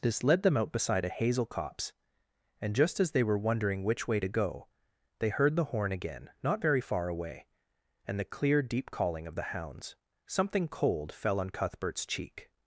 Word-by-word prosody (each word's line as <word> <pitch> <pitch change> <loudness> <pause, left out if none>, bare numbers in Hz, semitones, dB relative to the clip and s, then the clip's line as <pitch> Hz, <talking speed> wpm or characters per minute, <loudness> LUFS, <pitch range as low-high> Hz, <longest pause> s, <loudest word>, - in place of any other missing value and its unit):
This 115 -1 +1
led 160 +8 +6
them 190 -8 +6
out 110 - 0
beside 95 -5 +1
a - - -1
hazel 120 +3 +1
copse, - - -5 0.7
and 105 -1 -3
just 150 +9 +4
as 185 -5 +3
they 130 -4 +4
were 105 -2 +2
wondering 100 -2 0
which 110 +3 0
way 110 -3 +2
to 95 - -1
go 100 -1 -2 0.5
they 110 - +3
heard 145 +6 +4
the 170 -1 +3
horn 105 -8 -1
again, 95 -1 -6
not - - 0
very 145 -4 +5
far 90 -8 -2
away, 85 -1 -6 0.6
and 100 0 -3
the - - -1
clear, 145 +5 +3
deep 125 0 -3
calling 80 -2 -2
of 80 - -10
the - - -3
hounds. - - -7 0.3
Something 190 -2 +1
cold 75 - 0
fell 100 0 0
on 95 0 -4
Cuthbert's - - -3
cheek. - - -6
115 Hz, 195 wpm, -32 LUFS, 95-145 Hz, 0.7 s, led